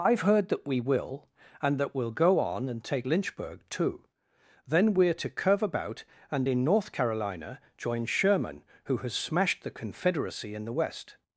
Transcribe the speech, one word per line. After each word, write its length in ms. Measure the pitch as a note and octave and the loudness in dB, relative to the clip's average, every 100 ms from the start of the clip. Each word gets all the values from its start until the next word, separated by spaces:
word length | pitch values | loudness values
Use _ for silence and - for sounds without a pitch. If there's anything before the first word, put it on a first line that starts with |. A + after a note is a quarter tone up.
"I've 180 | F3+ A#3+ | 6 6
heard 280 | F3 G#3+ G#3 | 6 6 6
that 160 | C#3 | -2
we 160 | - B2+ | 2 0
will, 480 | A#2+ B2+ D2+ C#3+ _ _ - - | 4 2 2 -10 _ _ -20 -2
and 180 | C#3+ C#3 | 0 2
that 140 | C#3 | 0
we'll 160 | C3+ A#2 | -2 -4
go 300 | A2 E3+ F#3 | 4 4 4
on 280 | F#2+ F#2+ C3 | 2 -2 -4
and 160 | A#2 | -6
take 240 | - C#3 | -4 -4
Lynchburg 600 | B2+ F3+ F#3+ - E2 F#2 _ | 0 0 -2 -8 -10 -10 _
too. 360 | - E3 - _ _ _ _ _ _ | -4 -4 -4 _ _ _ _ _ _
Then 280 | - D#3 A3 | -2 2 2
we're 240 | F#3 F3+ - | 4 2 0
to 120 | - | -6
curve 320 | - F#3+ G3 | -2 2 2
about 440 | G#3 A#2 E2+ - - _ _ | 0 -4 -6 -10 -16 _ _
and 160 | C#3+ C3 | -2 0
in 180 | B2 | 0
North 280 | C3 G#3 - | 2 0 0
Carolina 680 | - B2 A2 G#2 F2+ D#2+ B2+ _ _ | -4 -2 -2 -4 -6 -12 -14 _ _
join 280 | A#2+ A#2 A#2 | -6 -4 -4
Sherman 580 | - G3 F#3+ G2 C#2+ _ _ | 0 2 2 -2 -8 _ _
who 140 | - A#2+ | -4 -4
has 160 | B2 | -4
smashed 500 | - - D#3+ F#3 - | -6 -4 0 0 -2
the 80 | B2 | -8
Confederacy 840 | - A2 - F3+ E3 G2+ - G#2+ | -10 -10 -2 -2 -2 -6 -8 -10
in 120 | G#2+ G#2+ | -8 -6
the 80 | |
west." 420 | C3 C#3+ - - - _ | -4 -4 -8 -20 -20 _